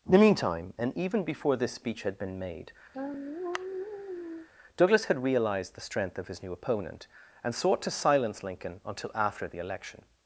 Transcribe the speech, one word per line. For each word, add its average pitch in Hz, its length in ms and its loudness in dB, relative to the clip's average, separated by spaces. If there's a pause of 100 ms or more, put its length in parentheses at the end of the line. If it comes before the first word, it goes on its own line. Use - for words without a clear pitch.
In 175 60 8
the 202 120 12
meantime, 92 540 4
and 123 180 0
even 180 260 0
before 147 320 2
this 127 180 0
speech - 280 -6
had 98 160 -2
been 95 220 -6
made, 87 320 -8 (2000)
Douglas 202 300 4
had 143 160 2
realized 110 520 2
the - 60 -18
strength 95 380 -4
of 90 100 -8
his 92 140 -10
new 92 100 -8
opponent, 101 540 -4 (360)
and 120 120 -2
sought - 280 2
to - 80 -2
silence 135 540 2
Lincoln 92 400 -8
until 107 300 -8
after 104 340 0
the 85 100 -8
election. 92 460 -8 (220)